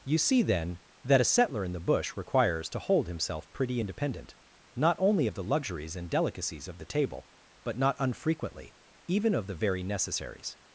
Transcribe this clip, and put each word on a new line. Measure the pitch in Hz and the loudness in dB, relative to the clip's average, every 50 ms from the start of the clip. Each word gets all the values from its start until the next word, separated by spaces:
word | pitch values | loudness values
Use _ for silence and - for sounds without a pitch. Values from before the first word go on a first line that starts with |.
| - | 0
You | 131 147 | 2 2
see, | 156 - - 269 254 | 2 4 4 4 4
then, | 196 120 98 85 82 87 87 - - - - - - | 4 4 2 2 2 -2 -4 -6 -10 -20 -20 -12 2
that | 123 139 127 | 4 6 6
a | 120 - | 6 4
settler | - 226 240 147 143 110 95 | 4 4 4 4 2 -2 -2
in | 90 90 | -2 -4
the | 85 | -2
bush | 85 120 147 90 78 - - | 2 2 2 2 2 -4 -6
requires | 101 90 - - 131 120 95 85 80 82 - | -8 -6 2 2 4 4 4 2 -2 -4 -6
to | - 110 | -8 -6
hold | - - 196 165 113 | 0 2 2 2 2
himself | 82 87 82 - - 85 78 - - - | 0 -4 -4 -4 -4 -4 -6 -8 -10 -4
pretty | - 135 120 127 | -4 -2 0 0
independent, | 120 110 98 92 - 147 143 107 73 - - - - - - - - - - - | -2 -2 -4 -4 -4 -4 -4 -4 -6 -10 -14 -20 -20 -20 -20 -20 -20 -20 -12 -4
not | 120 147 165 170 - | 0 2 2 2 4
only | 185 202 214 185 135 | 2 2 4 4 2
of | 104 82 | 2 0
the | 104 87 | -2 -2
luxuries | 95 131 156 143 107 90 76 76 80 80 | 0 0 -2 0 -4 -6 -6 -6 -6 -6
and | 87 87 82 | -8 -6 -2
delicacies | - 156 175 117 - - 87 - - 73 - 92 | 0 0 0 0 -2 -4 -8 -6 -8 -8 -10 -12
of | 85 87 | -10 -12
the | 82 | -12
table, | - - 147 143 92 - 67 - - - - - - - - - | -4 0 0 0 0 -2 -10 -12 -14 -20 -20 -20 -20 -20 -8 -8
but | 120 104 117 | -6 -2 2
not | 135 135 135 - | 0 0 2 2
unfrequently | 139 127 117 - - 156 165 - - 95 - 73 - - - - - - - - - - | -2 -2 -2 -2 -2 -2 -2 0 -4 -6 -6 -10 -16 -16 -18 -20 -20 -20 -20 -16 -4 -2
even | 180 208 208 220 190 | -2 2 2 2 2
of | 120 95 | 2 0
the | 95 92 | -2 -2
very | 80 110 101 92 92 92 | 0 2 2 2 0 0
necessaries. | 95 104 95 - 95 78 - 73 60 55 - - - - - - - | -2 -2 -2 -2 -4 -4 -6 -6 -8 -10 -10 -12 -14 -14 -14 -20 -20